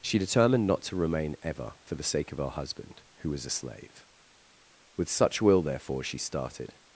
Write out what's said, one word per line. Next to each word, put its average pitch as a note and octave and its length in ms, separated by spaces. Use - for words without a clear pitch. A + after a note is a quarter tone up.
She - 160
determined A#2 500
not F#2+ 160
to - 120
remain D#2+ 480
ever C2+ 300
for - 120
the D2 80
sake - 280
of C#2 80
her C#2 100
husband, - 540
who D#2+ 120
was C#2 160
a B1+ 40
slave. - 560
With F2+ 100
such - 340
will, G2 200
therefore, C2+ 420
she - 140
started. - 560